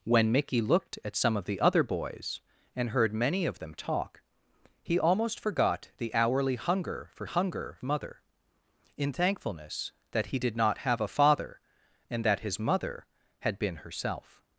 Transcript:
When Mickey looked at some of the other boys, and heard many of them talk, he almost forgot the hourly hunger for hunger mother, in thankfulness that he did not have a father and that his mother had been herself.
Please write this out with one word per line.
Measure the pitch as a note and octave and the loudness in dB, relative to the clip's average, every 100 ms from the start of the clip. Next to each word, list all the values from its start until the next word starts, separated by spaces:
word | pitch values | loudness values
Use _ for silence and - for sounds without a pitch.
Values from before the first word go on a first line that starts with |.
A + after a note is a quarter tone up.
When | - A#2 A2 | 4 4 6
Mickey | B2+ - B2 | 2 2 -2
looked | G#2+ F3 _ - | 2 2 _ -10
at | G#2+ | -6
some | - A#2+ A2 | 0 0 0
of | |
the | G2 G2+ | -2 2
other | F3 F3+ | 4 4
boys, | C#3 F2 D2 - - - _ _ _ | 0 -2 -2 -8 -10 -12 _ _ _
and | - A#2+ | -6 -2
heard | B2+ A2+ | 2 2
many | A2 B2 F#3+ | 2 -2 0
of | D#3 F#2 | -4 -4
them | E2 | -10
talk, | - - C3+ - - _ _ _ _ - _ | -8 -4 -2 -4 -10 _ _ _ _ -20 _
he | - E3 | -2 2
almost | D#3+ G3 A3+ - | 2 2 0 -2
forgot | A3 D3+ G#2 E2+ - _ | -4 2 2 0 -8 _
the | A#2+ | -2
hourly | A2+ A2+ C3 C3+ | 0 2 2 0
hunger | B2 - F#3+ C#3 C#2 - | -2 0 0 -2 -6 -10
for | - | -10
hunger | G2+ F3 F#3+ G2+ C2+ - | -2 0 0 -2 -8 -6
mother, | B2+ D3 - - _ _ _ _ _ _ _ - | -4 -2 -4 -12 _ _ _ _ _ _ _ -4
in | D3 | -2
thankfulness | - F3+ G3+ - E2 D#2 - - _ _ | 2 0 0 -4 -6 -10 -8 -10 _ _
that | A2+ - | -2 0
he | C3 | 0
did | B2 A2+ | 0 2
not | A2 - | 2 2
have | C3+ A#2+ | 0 0
a | G#2 | 0
father | - D3 D3 C2 - _ _ _ _ _ | 4 6 4 0 -12 _ _ _ _ _
and | A#2+ | 0
that | A2 G2+ | 2 2
his | G#2+ F#2+ | 0 -2
mother | A2+ F#3 E2+ A1+ _ _ _ _ | 0 0 -2 -8 _ _ _ _
had | A#2 G#2 | -4 -2
been | G2+ E2 | -4 -4
herself. | F2 - A2+ E2+ - - _ | -10 -6 -4 -4 -10 -20 _